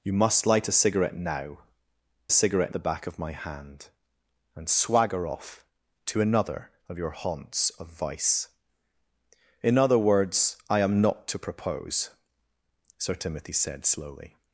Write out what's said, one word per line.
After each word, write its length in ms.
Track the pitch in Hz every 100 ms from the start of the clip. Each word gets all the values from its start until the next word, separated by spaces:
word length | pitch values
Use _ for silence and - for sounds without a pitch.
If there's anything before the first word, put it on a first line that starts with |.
You 100 | 101
must 340 | 98 110 - 110
light 200 | 110 107
a 40 |
cigarette 440 | - 107 95 90
now, 440 | - 87 71 71 71 _ _ _ _ _ _ -
cigarette 440 | - 104 92 87
the 80 | 85
back 260 | 82 80 -
of 120 | -
my 140 | 80
hand, 580 | 76 85 73 71 73 - _ _ _ _ _ _ -
and 120 | 80
swagger 600 | - - 113 113 92 85
off 360 | 69 - - _ _ _ _ -
to 140 | 107
another 520 | 107 113 104 71 - _ -
of 100 | 87
your 140 | 82
haunts 580 | - 92 78 69 - -
of 160 | - 82
vice." 600 | 82 78 69 - - - _ _ _ _ _ _ _ _ _ _ _
"In 160 | 117 127
other 200 | 135 120
words, 580 | 104 101 98 - - - _
I 120 | 104
am 200 | 98 101
not 280 | 107 - -
to 100 | -
propose?" 720 | - - 92 73 50 - - _ _ _ _ _ _ _ _ _
Sir 160 | -
Timothy 380 | - 90 78 -
said 340 | 85 - 71 -
slowly. 500 | - 73 69 76 _ _